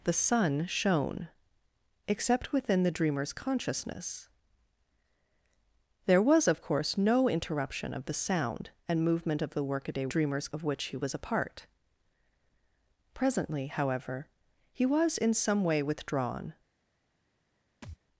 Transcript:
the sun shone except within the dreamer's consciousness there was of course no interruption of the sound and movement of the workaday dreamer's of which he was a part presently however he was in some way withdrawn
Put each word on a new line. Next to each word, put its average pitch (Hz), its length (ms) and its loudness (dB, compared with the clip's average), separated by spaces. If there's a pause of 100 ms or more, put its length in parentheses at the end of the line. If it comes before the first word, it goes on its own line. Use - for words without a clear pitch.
the 175 100 2
sun 170 520 2
shone 170 600 0 (800)
except 240 440 0
within 220 320 2
the 214 80 4
dreamer's 143 420 0
consciousness - 920 -6 (1800)
there 185 140 6
was 294 260 6
of 160 160 2
course 151 340 0
no 226 320 4
interruption 147 640 -2
of 135 120 -8
the 151 80 -4
sound 151 580 -2 (160)
and 165 160 2
movement 165 360 0
of 156 120 -4
the 147 120 -2
workaday 135 440 -4
dreamer's 143 460 0
of 147 100 -8
which 147 240 -4
he - 100 -8
was 131 180 -4
a - 40 -6
part - 480 -4 (1500)
presently 156 520 -2
however 131 600 -4 (460)
he 254 120 0
was 302 300 2
in 226 160 2
some 208 320 2
way 156 180 2
withdrawn 139 720 -4 (1600)